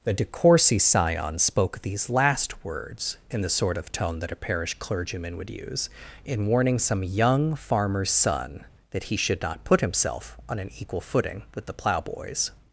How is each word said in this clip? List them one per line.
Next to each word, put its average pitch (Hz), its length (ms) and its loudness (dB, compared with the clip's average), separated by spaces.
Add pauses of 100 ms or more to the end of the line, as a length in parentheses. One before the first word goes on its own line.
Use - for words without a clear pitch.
The 107 100 0
de 98 120 0
Courcy 165 540 6
scion 82 580 2
spoke - 440 0
these 98 280 -4
last 131 560 0
words - 540 -8 (100)
in 110 120 -2
the 90 80 0
sort 90 280 0
of - 160 -8
tone 82 300 -2
that 80 100 -6
a - 60 -8
parish 82 380 -4
clergyman 87 600 -4
would - 140 -8
use, - 400 -8 (360)
in 107 220 0
warning 127 320 4
some 98 240 0
young 127 540 2
farmer's 98 520 0
son 69 540 0 (280)
that - 140 -4
he 107 120 0
should - 240 0
not 82 240 -4
put - 160 2
himself - 560 -2 (100)
on 113 100 -6
an 98 220 -8
equal 95 220 -6
footing 101 420 -2 (100)
with - 120 -8
the - 80 -10
ploughboys. - 760 -2 (220)